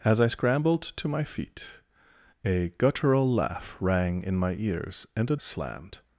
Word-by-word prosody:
As 110 Hz, +1 st, +5 dB
I 120 Hz, -, +7 dB
scrambled 145 Hz, +8 st, +2 dB
to 165 Hz, -, -5 dB
my 150 Hz, 0 st, -1 dB
feet, -, -, -10 dB, 0.6 s
a 90 Hz, -2 st, +1 dB
guttural 135 Hz, 0 st, +4 dB
laugh 115 Hz, -4 st, -1 dB
rang 90 Hz, -1 st, +1 dB
in 95 Hz, 0 st, -2 dB
my 90 Hz, 0 st, +1 dB
ears 100 Hz, -2 st, -4 dB
and 110 Hz, +2 st, -1 dB
a 150 Hz, -, +3 dB
slammed. -, -, -4 dB
115 Hz, 155 wpm, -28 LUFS, 95-140 Hz, 0.6 s, I